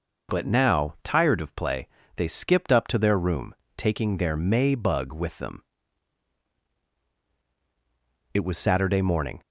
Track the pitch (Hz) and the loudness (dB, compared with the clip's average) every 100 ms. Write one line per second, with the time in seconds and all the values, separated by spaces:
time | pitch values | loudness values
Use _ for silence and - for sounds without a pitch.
0 | _ _ - 90 - 117 131 80 76 - | _ _ -4 -4 0 2 2 2 -2 -6
1 | - 156 170 95 73 - 78 65 - _ | -2 0 2 0 -4 -6 -4 -4 -8 _
2 | _ - 85 - - 180 - 123 - 110 | _ -6 -4 -4 0 0 4 2 4 0
3 | 104 101 87 78 53 - _ - 107 107 | 2 2 2 -2 -4 -16 _ -4 -2 0
4 | 110 92 87 78 87 117 139 135 98 73 | -2 0 -2 0 0 2 0 0 0 0
5 | 67 78 82 - 55 50 _ _ _ _ | -4 -6 -6 -6 -10 -10 _ _ _ _
6 | _ _ _ _ _ _ _ _ _ _ | _ _ _ _ _ _ _ _ _ _
7 | _ _ _ _ _ _ _ _ _ _ | _ _ _ _ _ _ _ _ _ _
8 | _ _ _ 101 87 87 101 92 95 98 | _ _ _ -4 -2 -2 0 2 2 2
9 | 95 82 69 50 _ | 2 0 -2 -8 _